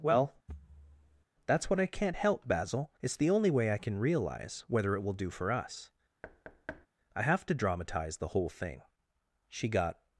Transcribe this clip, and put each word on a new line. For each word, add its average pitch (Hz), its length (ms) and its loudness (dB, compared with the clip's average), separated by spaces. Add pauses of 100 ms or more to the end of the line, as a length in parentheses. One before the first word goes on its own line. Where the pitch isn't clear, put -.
"Well, 143 300 4 (1120)
that's 147 240 0
what 190 100 4
I 190 60 4
can't 185 320 -2
help, - 320 0
Basil. 113 540 -2
It's - 160 -4
the 147 120 4
only 208 220 4
way 113 220 4
I 104 60 0
can 101 200 -2
realize 113 720 -2
whether 101 260 2
it 98 60 -2
will 101 120 -2
do 95 160 -4
for 90 220 -2
us. - 400 -6 (1200)
I - 60 -4
have 160 240 0
to 175 80 -2
dramatize 87 640 -2
the - 120 -6
whole 90 200 2
thing." 71 320 -8 (680)
She - 200 -6
got 90 320 0 (200)